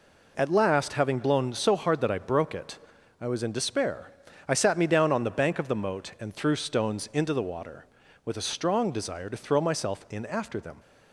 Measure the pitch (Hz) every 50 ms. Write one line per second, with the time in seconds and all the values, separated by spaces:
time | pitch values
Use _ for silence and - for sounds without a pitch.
0 | _ _ _ _ _ _ _ - 139 143 170 208 220 190 151 143 135 - - 147
1 | 143 131 131 123 113 135 143 135 127 123 117 110 - 220 208 170 - 170 160 139
2 | 127 107 101 92 - - 127 143 156 151 - 90 - - - - - - _ _
3 | _ _ _ _ 117 123 123 113 117 113 104 127 - - - 285 262 123 80 -
4 | - - - _ _ - - - - - 135 - - 208 165 170 170 156 165 160
5 | 156 156 139 120 117 110 - - 139 160 165 - 151 131 127 110 101 98 92 98
6 | - - - - 113 107 - - - 151 151 - - - - 120 110 107 104 104
7 | - - - 147 160 156 147 135 101 90 87 82 - 82 76 - - _ _ _
8 | _ - - _ _ 120 110 110 104 - - - - 175 196 233 240 196 127 113
9 | - - 87 85 90 104 117 110 - - 143 143 160 165 156 - - 104 98 -
10 | - - 107 107 117 107 170 220 214 - - 104 - 85 71 - _ _ _ _
11 | _ _